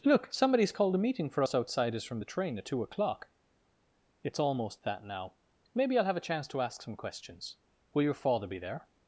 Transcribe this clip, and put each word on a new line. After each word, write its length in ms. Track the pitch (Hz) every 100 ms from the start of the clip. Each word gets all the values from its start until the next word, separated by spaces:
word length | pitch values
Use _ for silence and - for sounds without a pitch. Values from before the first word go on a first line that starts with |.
Look, 300 | 277 285 -
somebody's 380 | - 269 247 196
called 240 | - 196
a 40 | 185
meeting 300 | 226 254 147
for 140 | -
us 140 | 135
outsiders 500 | 131 117 - 120 110
from 160 | - 117
the 60 |
train 340 | 107 - 190 107
at 80 |
two 180 | - 190
o'clock. 460 | - - 202 - - _ _ _ _ _ _ _ _ _
It's 180 | - -
almost 420 | 143 131 107 -
that 220 | - 104
now. 300 | 107 95 95 _ _ _ _
Maybe 240 | 233 269 247
I'll 60 |
have 120 | 190 175
a 140 | -
chance 180 | 160 143
to 120 | 139
ask 220 | 120 -
some 140 | - 107
questions. 640 | 104 - - - - - _ _ _
Will 100 | 147
your 120 | 147
father 340 | 143 139 117 98
be 100 | 92
there?" 300 | 90 139 - _